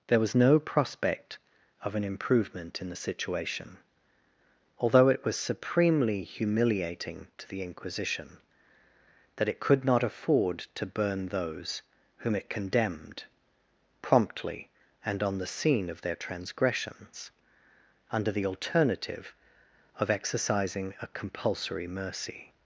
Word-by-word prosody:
There 120 - +6
was 110 +1 0
no 130 +5 +9
prospect 150 - -1 0.4
of 105 +1 -5
an 105 - 0
improvement 100 -3 0
in 95 - -6
the 90 - -9
situation, - - -4 1.0
although 130 +2 +8
it 135 0 +2
was - - 0
supremely 145 - +2
humiliating 105 -4 -1
to - - -13
the 95 - -7
Inquisition 90 -3 -5 1.0
that - - +1
it - - -4
could 135 -2 +4
not 125 -2 +5
afford 90 -5 +1
to - - -3
burn 100 -3 -2
those 90 -4 -4 0.4
whom 115 -3 -1
it 100 - -5
condemned, 100 -5 -1 0.8
promptly - - +2 0.3
and 100 0 -1
on 95 -1 -1
the 90 - -4
scene 115 - +1
of 85 0 -9
their 85 -1 -2
transgressions, 90 0 -3 0.8
under 110 -1 0
the 100 -1 -1
alternative 95 0 0 0.6
of - - -1
exercising 95 -1 0
a - - -7
compulsory 85 - -4
mercy. 95 +1 -7
100 Hz, 120 wpm, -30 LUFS, 95-120 Hz, 1.0 s, no